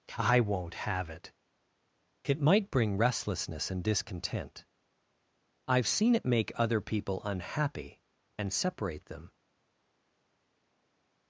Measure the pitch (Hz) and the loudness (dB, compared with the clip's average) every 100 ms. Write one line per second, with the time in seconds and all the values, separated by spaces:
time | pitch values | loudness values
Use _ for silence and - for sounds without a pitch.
0 | - - 120 123 107 95 87 - - 92 | -10 -2 4 4 4 0 -2 -6 -4 -2
1 | 85 80 - _ _ _ _ _ _ _ | -4 -10 -14 _ _ _ _ _ _ _
2 | _ _ - 143 147 202 196 131 110 98 | _ _ -2 2 4 4 4 2 2 4
3 | 120 - - 90 - 80 - 92 101 104 | 2 2 -4 -4 -4 -6 -4 -2 0 -2
4 | - 90 - 104 73 - _ _ _ _ | -2 -8 -6 -6 -8 -14 _ _ _ _
5 | _ _ _ _ _ _ - 127 117 - | _ _ _ _ _ _ 2 2 2 2
6 | 226 233 127 120 107 - 113 113 - 107 | 4 4 4 2 2 0 2 2 0 -2
7 | 98 95 104 95 - - 143 - 69 - | -2 -4 -2 -4 -4 -2 -2 -4 -12 -16
8 | _ _ _ - 98 - 185 - 98 78 | _ _ _ -6 -4 -2 -4 -4 -6 -6
9 | _ 80 85 _ _ _ _ _ _ _ | _ -14 -14 _ _ _ _ _ _ _
10 | _ _ _ _ _ _ _ _ _ _ | _ _ _ _ _ _ _ _ _ _
11 | _ _ | _ _